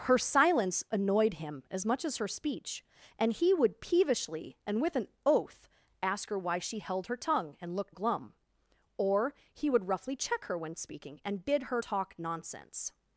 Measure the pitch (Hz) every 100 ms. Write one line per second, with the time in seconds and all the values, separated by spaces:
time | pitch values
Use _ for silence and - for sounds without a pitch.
0 | - 254 - 277 320 320 190 - - 202
1 | 196 202 220 156 156 143 _ 190 208 262
2 | 320 - 208 - 302 226 - - _ _
3 | - - 226 220 349 370 233 - - 349
4 | 320 233 - 160 135 - - 208 320 262
5 | 196 _ 277 277 143 - - _ _ _
6 | 190 202 - 202 175 180 - 220 - 190
7 | 180 240 - 294 160 - 175 185 196 -
8 | 214 170 110 _ _ _ _ _ _ -
9 | 196 196 262 - _ - 294 247 185 190
10 | - 269 - 466 - 175 160 165 - 147
11 | 143 143 196 202 220 285 247 240 226 202
12 | 190 - 165 165 - 156 - - - _
13 | _